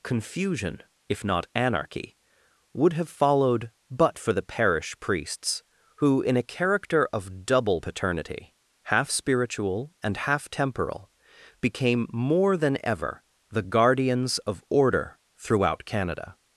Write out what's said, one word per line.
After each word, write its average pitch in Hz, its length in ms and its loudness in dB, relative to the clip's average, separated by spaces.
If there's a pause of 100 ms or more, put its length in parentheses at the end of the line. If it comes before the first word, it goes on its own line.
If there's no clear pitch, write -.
Confusion, 123 800 -4 (260)
if - 140 -4
not 92 300 0
anarchy, - 600 -2 (580)
would 165 200 4
have 160 160 -4
followed 131 640 2 (180)
but 156 280 0
for - 160 -2
the 92 80 0
parish 90 580 0
priests, - 640 -4 (340)
who, 139 240 4
in 127 160 2
a 120 60 2
character 180 720 0
of 95 320 -8
double 104 360 2
paternity, 82 760 -6 (300)
half 120 260 2
spiritual 123 840 -2 (100)
and 101 160 -2
half 143 300 -2
temporal, - 600 -4 (500)
became 120 520 0
more 170 440 2
than 147 260 2
ever 80 400 -4 (280)
the 107 120 -2
guardians 123 800 2
of 98 300 -6
order 120 500 2 (180)
throughout 95 480 0
Canada. 92 520 -6 (200)